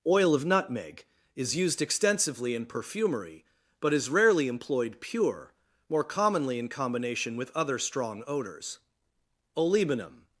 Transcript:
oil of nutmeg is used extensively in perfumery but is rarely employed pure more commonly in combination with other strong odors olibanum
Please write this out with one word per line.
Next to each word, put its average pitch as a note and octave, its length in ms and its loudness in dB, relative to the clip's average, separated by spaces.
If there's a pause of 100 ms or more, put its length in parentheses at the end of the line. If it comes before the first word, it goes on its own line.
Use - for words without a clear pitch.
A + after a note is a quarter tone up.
oil F3+ 280 6
of C#3 120 2
nutmeg B2 600 0 (300)
is C3 200 -4
used F3 240 0
extensively C#3+ 760 0
in A#2 100 -4
perfumery A2+ 800 -4 (340)
but D3+ 140 2
is B2+ 160 0
rarely F3+ 380 4
employed A#2+ 520 -4
pure C#3 540 -2 (360)
more D#3 140 0
commonly E3+ 540 0
in A#2+ 120 -6
combination B2 680 -4
with C3 180 -8
other C#3+ 220 0
strong A2+ 480 -4
odors A#2+ 540 -8 (760)
olibanum D#3 680 0 (160)